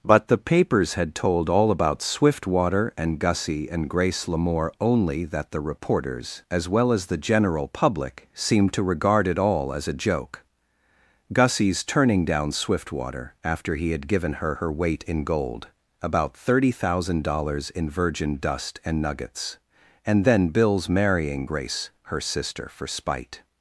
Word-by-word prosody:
But 110 0 +6
the - - +6
papers 165 - +3
had 85 -5 -2
told 85 -2 +1
all 105 +2 +5
about 80 -7 +1
Swiftwater 100 -7 +2
and 80 -1 -2
Gussie 85 -3 -1
and 80 -4 -4
Grace 90 +3 0
Lamore 85 -1 -1
only 105 -7 +2
that 75 -2 -6
the 80 - -4
reporters, 70 -4 -4
as 90 -1 -1
well 120 +6 +3
as 105 -6 +1
the 90 -2 -3
general 85 -4 +2
public, - - -1
seemed 100 -4 +3
to 105 - 0
regard 100 +3 +3
it 90 - 0
all 95 -9 +1
as 70 -1 -6
a - - -2
joke - - -3 0.9
Gussie's 115 -7 +4
turning 115 - +3
down 75 -1 0
Swiftwater 65 -2 -4
after 80 0 -2
he 85 -1 -2
had 70 -4 -5
given - - 0
her - - -3
her 85 - -4
weight 80 0 -2
in 80 -4 -4
gold - - -3 0.3
about - - -1
thirty 130 +1 +3
thousand 90 -6 -1
dollars 75 -2 -2
in 80 -2 -4
virgin 75 -2 -2
dust - - -4
and 80 -1 -1
nuggets 75 -3 -5 0.5
and 105 -2 +4
then 100 -7 +5
Bill's 100 -2 +2
marrying 85 -8 +1
Grace, 65 - -4
her - - -5
sister, - - -4
for - - -11
spite. - - -6
85 Hz, 160 wpm, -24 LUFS, 75-100 Hz, 0.9 s, But